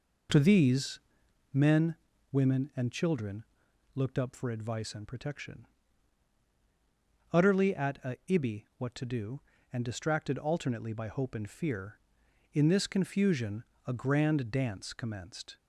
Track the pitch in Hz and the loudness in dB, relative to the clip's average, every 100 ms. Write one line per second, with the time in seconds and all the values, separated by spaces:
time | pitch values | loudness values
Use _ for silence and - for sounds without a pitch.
0 | _ _ - 156 147 208 131 131 - - | _ _ 4 6 8 8 6 2 -2 -12
1 | _ _ _ _ _ 135 147 156 165 160 | _ _ _ _ _ 2 4 4 2 -4
2 | _ _ _ 135 131 131 143 - 123 - | _ _ _ 2 2 2 -2 -4 -4 -2
3 | 170 143 104 101 - _ _ _ _ 131 | -2 -2 -4 -8 -14 _ _ _ _ -4
4 | 135 - 131 - 127 113 110 113 110 107 | -2 -2 -4 -6 -6 -6 -6 -6 -6 -10
5 | 104 123 147 139 - - 113 _ _ _ | -12 -10 -10 -10 -14 -16 -20 _ _ _
6 | _ _ _ _ _ _ _ _ _ _ | _ _ _ _ _ _ _ _ _ _
7 | _ _ _ 170 190 190 196 185 143 139 | _ _ _ 4 6 4 2 2 -4 -4
8 | 131 127 - 185 127 104 _ _ 123 - | -8 -10 0 0 0 -6 _ _ -8 -6
9 | 120 123 104 135 _ _ _ 123 120 - | -6 -6 -6 -10 _ _ _ -4 -4 -4
10 | 160 156 - 135 151 170 139 113 113 110 | -2 -2 -2 -4 -2 -2 -2 -4 -6 -6
11 | 110 - 127 113 104 - 165 104 98 - | -6 -4 -4 -6 -10 -4 -4 -4 -8 -16
12 | _ _ _ _ _ 151 151 196 - 190 | _ _ _ _ _ 2 4 4 0 -2
13 | 180 196 202 147 110 104 - _ - 123 | -2 2 2 2 -2 -6 -12 _ -8 -4
14 | 131 143 151 156 117 135 127 92 - - | 0 2 4 2 0 -2 -2 -6 -12 -8
15 | 117 104 92 - - - | -8 -8 -12 -16 -18 -20